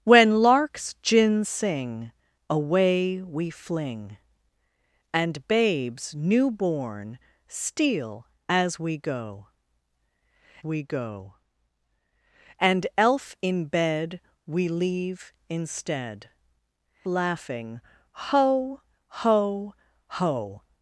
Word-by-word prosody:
When 220 -2 +10
larks 265 +6 +4
'gin 215 -2 +5
sing, 125 - -4 0.4
Away 185 +4 +2
we 170 -2 -6
fling, 120 - -8 1.0
And 165 -4 -1
babes 160 - 0
new 220 - +3
born 130 - -5 0.3
steal 140 - -2 0.2
as 180 -1 +2
we 165 -1 -4
go 115 -9 -8 1.1
we 155 -1 -4
go, 105 -9 -8 1.2
And 185 0 +3
Elf 240 +6 +3
in 185 -3 -1
bed 165 +2 -1 0.2
we 175 +2 -1
leave 180 +1 -4 0.2
instead, 150 - -6 0.8
Laughing, 150 -11 -4 0.3
ho! 270 0 +1 0.3
ho! 205 -2 +1 0.3
ho! 115 - -4
170 Hz, 80 wpm, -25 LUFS, 135-200 Hz, 1.2 s, When